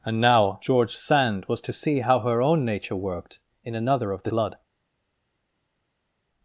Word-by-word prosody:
And 110 0 -3
now 115 -5 +5
George 125 -5 +1
Sand 120 -11 +1
was 120 -2 -3
to - - -6
see 150 -3 +1
how 125 0 +2
her 120 -1 0
own 150 +1 +2
nature 105 -2 -4
worked 95 -2 -7 0.2
in 115 - -9
another 115 -2 -1
of 95 -1 -7
the 110 - -5
blood. 110 -2 -2
115 Hz, 160 wpm, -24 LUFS, 100-125 Hz, 0.2 s, now